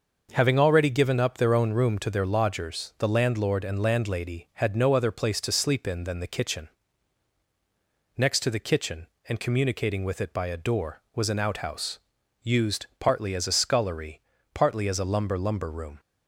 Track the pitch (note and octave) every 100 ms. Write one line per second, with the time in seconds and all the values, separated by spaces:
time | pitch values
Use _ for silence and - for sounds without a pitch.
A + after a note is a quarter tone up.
0 | _ _ _ - B2 C3 D3+ D#3 D3 B2
1 | C3 B2+ B2+ - A#2 A#2 A2+ G#2+ B2 G#2
2 | - G2+ F#2+ G#2+ G#2+ G2 E2 - - _
3 | A2 A2+ B2 A2+ G2+ G2 G2 G2 A2 A#2
4 | G#2 F2+ F2 E2+ - - A2+ G#2 C3 C3
5 | A#2 - A2+ G2+ - - - C#3 - F2
6 | F2 F2 F2 - B2 - D2+ _ _ _
7 | _ _ _ _ _ _ _ _ _ _
8 | _ - C3 - B2+ G#2+ - D3+ - E2
9 | E2 _ - A#2 - B2 C3+ - A2+ F#2+
10 | F#2+ - G2 G2+ F2+ E2+ G2 A#2 D#2 -
11 | _ - G#2+ G#2 G#2 F#2+ D#2+ - - -
12 | _ _ _ _ A#2 A#2+ A2 G2+ - _
13 | C3+ B2+ G#2 F#2 F2+ - - B2+ G2+ D#2+
14 | D#2 E2 _ _ _ - D3+ A2 G2+ F#2
15 | F#2+ G#2 G2+ F#2+ G2 G#2 E2+ D#2 D#2 D2
16 | _ _